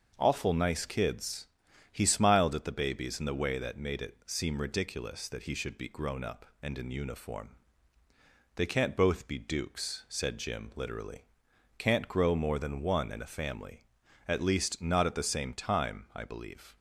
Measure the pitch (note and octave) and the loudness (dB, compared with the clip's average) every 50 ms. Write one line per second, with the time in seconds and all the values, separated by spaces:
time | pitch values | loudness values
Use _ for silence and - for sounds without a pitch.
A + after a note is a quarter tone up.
0 | _ _ _ - - - C#3 - - G2 E2+ E2 F2 F2 E2 - - - - A2 | _ _ _ 2 4 4 4 4 2 2 4 4 4 2 2 0 -4 -4 0 2
1 | G2+ D#2 A#1+ - - - - - - _ _ _ _ _ _ - - _ _ - | 2 2 2 -2 -8 -8 -8 -8 -12 _ _ _ _ _ _ -20 -20 _ _ 2
2 | G#2 F#2+ - - G#2+ G2+ G2+ G2 F2+ D#2+ C#2+ D2 - - C2+ - C#2+ C2+ B1+ A1+ | 4 4 6 6 8 8 8 8 8 4 2 -2 -4 -4 -4 -2 -2 -2 -2 -2
3 | B1+ B1 - - D2 C#2+ C#2 C2+ C#2+ C#2 C2 B1+ B1 B1 A#1+ C#2 D2 C#2+ C#2 C2+ | -4 -6 -6 -4 -4 -2 -2 0 0 0 0 -2 -4 -6 -8 -6 -6 -6 -4 -4
4 | - - - _ _ - - - - E2 D2 C#2+ D2 C2+ - G2 F#2+ - - - | -6 -10 -12 _ _ -8 -6 -2 -2 -2 -2 -2 -2 -2 -2 -2 -4 -2 -6 -8
5 | A#1+ G#1+ - - - - - B1 - - C#2 - - - - - B1+ A#1+ - - | -8 -8 -8 -10 -10 -8 -10 -8 -6 -6 -6 -4 -4 -6 -6 -8 -12 -10 -8 -6
6 | D2+ C#2+ C2+ C2 B1 A1 - - - - _ _ - D2 C2+ C2 B1 B1+ B1+ C#2 | -4 -4 -4 -4 -6 -8 -10 -12 -18 -20 _ _ -8 -8 -6 -6 -6 -6 -6 -6
7 | C#2+ C2 A#1+ - - - A1+ G#1 A1 - - _ _ _ _ _ _ _ _ _ | -6 -6 -8 -10 -10 -10 -10 -10 -10 -12 -18 _ _ _ _ _ _ _ _ _
8 | _ _ _ _ _ _ _ _ _ _ _ - F2 - - B2+ B2+ C#2+ - - | _ _ _ _ _ _ _ _ _ _ _ -2 -2 0 2 2 2 2 4 4
9 | F#2+ F#2 E2+ - - - D2 B1+ A1 - D#2 D2 B1 - _ - - - - - | 6 6 4 2 -4 -8 -8 -8 -4 -2 -2 -2 -2 -4 _ -8 -8 -8 -8 -10
10 | - _ - - - C2+ A#1+ A1 - - A1+ A1 A1 A1 - - B1+ - A#1 A1 | -12 _ -6 -2 -2 -2 -4 -4 -6 -6 -6 -6 -8 -10 -8 -8 -6 -6 -6 -8
11 | G#1 G1+ - - _ _ _ _ _ _ _ _ _ _ _ _ - A2 A#2 A#2 | -8 -8 -12 -14 _ _ _ _ _ _ _ _ _ _ _ _ 2 4 4 4
12 | - - - F#2+ F2+ E2+ E2+ E2 D#2 D2+ D2+ C#2+ D2 C#2+ C#2+ C#2 C#2+ F2+ F#2+ D#2+ | 2 0 2 4 6 6 6 4 2 2 0 0 -2 -4 -4 -2 0 2 2 2
13 | C2 G#1 G#1 A1+ A#1 - - - D#2 C#2+ B1 G#1+ G1+ G1+ G1+ - _ _ _ _ | 2 -2 -6 -10 -10 -10 -6 -6 -4 -4 -4 -6 -10 -12 -14 -18 _ _ _ _
14 | _ _ - _ _ - E2+ - E2 F#2+ F#2+ F#2 - - - - F2 E2 F2+ F2+ | _ _ -20 _ _ -2 0 2 4 4 4 4 2 -2 -4 -4 0 2 4 4
15 | F2 E2 - D2+ D2 - - D#2+ C#2 C2 B1+ - - - G#2 F2 C#2 A1+ G1+ G#1 | 4 4 2 0 -2 0 -2 -2 -4 -4 -6 -6 -2 0 0 2 0 -2 -4 -10
16 | G#1 _ _ - A1+ - A1 A1+ A#1 G1+ G1+ - - - - _ | -14 _ _ -10 -10 -8 -10 -10 -10 -12 -14 -18 -20 -20 -20 _